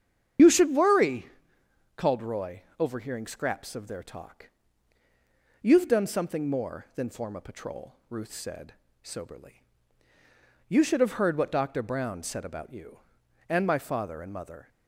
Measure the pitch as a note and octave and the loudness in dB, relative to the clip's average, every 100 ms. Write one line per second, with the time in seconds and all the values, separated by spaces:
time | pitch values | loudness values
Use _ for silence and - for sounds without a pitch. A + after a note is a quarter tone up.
0 | _ _ _ - E4 E4+ D#4 C#4 F#4+ G4+ | _ _ _ 8 8 10 4 4 4 6
1 | F3 B2+ - - _ _ _ _ _ - | 4 0 -10 -20 _ _ _ _ _ -2
2 | D#3+ B2 A2+ A2 F#2 F2+ _ - D#3 A#2+ | 0 0 -2 -4 -6 -10 _ -4 -4 -4
3 | B2 A#2+ A2+ - C#3 G2+ - A#2 G#2 F#2+ | -8 -8 -8 -6 -4 -4 -8 -12 -10 -12
4 | - F2 D#2 - - _ _ _ _ _ | -12 -16 -16 -20 -20 _ _ _ _ _
5 | _ _ _ _ _ _ G#3 F4 F4+ A3+ | _ _ _ _ _ _ 6 6 6 2
6 | G3 G3+ F3 D#3+ D3 C#3 G2+ E2 - - | 2 -2 -2 -4 -2 -2 -4 -10 -12 -8
7 | B2 - A2 G2 - - - - - _ | -8 -6 -8 -8 -14 -12 -10 -10 -14 _
8 | _ A#2 G#2+ - - E2+ D#2+ - _ _ | _ -10 -10 -12 -12 -12 -16 -20 _ _
9 | - A2+ E2+ - - _ _ _ _ _ | -14 -12 -12 -16 -20 _ _ _ _ _
10 | _ _ _ _ _ _ _ A#3 D#4+ C#4+ | _ _ _ _ _ _ _ 2 4 2
11 | B3 - F#3+ D3+ C#3+ D3+ C3+ C#3 A2 C3 | 2 2 0 0 -2 -2 -2 -4 -4 -4
12 | B2 F2+ E2 A2 F2+ E2 - A#2 D#2+ - | -4 -6 -8 -8 -8 -12 -12 -16 -18 -20
13 | _ _ _ _ - E3+ F#3+ D3 - B2 | _ _ _ _ -4 -2 0 -2 -2 -4
14 | G2 D#2+ F2+ G2 E2+ E2 - _ | -4 -8 -10 -12 -12 -16 -20 _